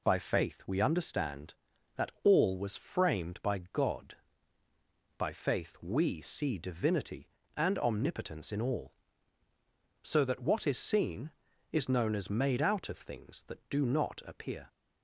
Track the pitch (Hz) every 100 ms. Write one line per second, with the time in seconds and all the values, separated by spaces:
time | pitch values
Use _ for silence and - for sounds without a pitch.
0 | - 92 - 101 - - - 95 117 170
1 | - - 78 69 76 - _ _ _ -
2 | 117 _ 202 185 104 92 98 - - -
3 | 180 104 85 87 104 101 90 143 131 65
4 | - - _ _ _ _ _ _ _ _
5 | _ _ 87 76 - 107 82 - 85 120
6 | 165 82 - - 143 98 90 82 135 175
7 | - 73 - _ _ - 170 202 123 107
8 | 147 - - 78 - 101 123 104 65 _
9 | _ _ _ _ _ _ _ _ _ _
10 | - 156 127 123 127 220 151 127 - 214
11 | 123 85 147 _ _ _ _ 151 - 127
12 | 110 107 95 104 139 123 165 208 - 95
13 | - 65 - - - - _ 143 127 147
14 | 120 - - - - 87 71 _ _ _